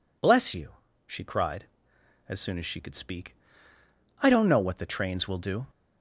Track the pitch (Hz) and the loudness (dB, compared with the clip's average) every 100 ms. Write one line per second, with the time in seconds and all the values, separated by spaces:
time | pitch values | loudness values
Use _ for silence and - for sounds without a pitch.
0 | _ _ 165 247 - 90 73 - _ _ | _ _ 4 6 4 0 -10 -18 _ _
1 | _ - - 107 82 76 - _ _ _ | _ -12 -4 -2 -2 -4 -14 _ _ _
2 | _ _ - 98 - 87 85 85 - - | _ _ -8 -6 -4 -4 -6 -8 -10 -12
3 | - 87 - _ _ _ - _ _ _ | -10 -12 -12 _ _ _ -20 _ _ _
4 | _ _ 277 240 214 127 92 90 - - | _ _ 4 4 6 4 2 -4 -8 -4
5 | 95 92 - 92 98 101 135 _ _ _ | -4 -2 -4 -4 -4 -6 -8 _ _ _